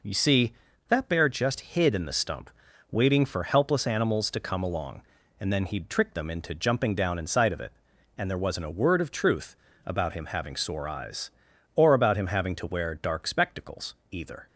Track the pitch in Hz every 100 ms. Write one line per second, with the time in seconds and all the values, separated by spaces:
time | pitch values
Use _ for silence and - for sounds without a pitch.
0 | 107 95 151 135 120 - _ _ _ 247
1 | - 170 147 - 135 - - 170 160 101
2 | 78 71 - 76 - _ _ - _ 107
3 | 135 139 139 92 85 139 139 143 127 110
4 | 113 110 107 - - 92 92 82 71 52
5 | _ _ _ _ 98 101 92 101 82 -
6 | 214 - 78 82 - 80 120 120 120 98
7 | 92 87 82 123 113 80 57 _ _ _
8 | _ - 95 92 95 87 78 85 139 180
9 | 165 - 190 82 - - _ _ - 92
10 | 85 82 78 87 73 67 - 78 73 73
11 | 53 - - _ _ _ _ - 160 135
12 | 117 101 92 98 92 85 87 87 82 80
13 | 87 80 - - 175 - - - - -
14 | _ 90 76 - -